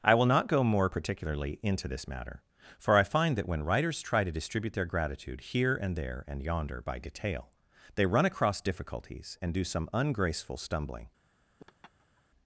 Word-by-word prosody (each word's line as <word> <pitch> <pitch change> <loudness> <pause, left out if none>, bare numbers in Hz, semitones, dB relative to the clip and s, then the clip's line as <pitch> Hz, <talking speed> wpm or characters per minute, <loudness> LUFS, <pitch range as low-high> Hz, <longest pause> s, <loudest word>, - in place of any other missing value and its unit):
I 110 +1 +9
will 120 +2 +6
not 125 +1 +5
go 140 -5 +4
more 100 -5 +4
particularly 80 -5 -3
into 95 -3 0
this - - -7
matter, 60 -2 -10 0.3
for 105 - +5
I 100 - +11
find 155 +6 +2
that 100 -2 -2
when 80 -4 -2
writers 145 - +2
try 110 -10 +2
to 90 - -3
distribute 100 +8 -4
their 95 -3 0
gratitude 80 -4 -4
here 130 +1 +2
and 95 -8 -3
there 65 -4 -6
and 70 -1 -7
yonder 75 -6 -4
by - - -6
detail - - -6 0.4
they - - +4
run - - +5
across - - +2
difficulties - - -7
and 85 -2 -3
do 95 0 0
some 85 -2 -3
ungraceful 110 - 0
stumbling. 75 -6 -6
90 Hz, 175 wpm, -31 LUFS, 80-110 Hz, 0.4 s, I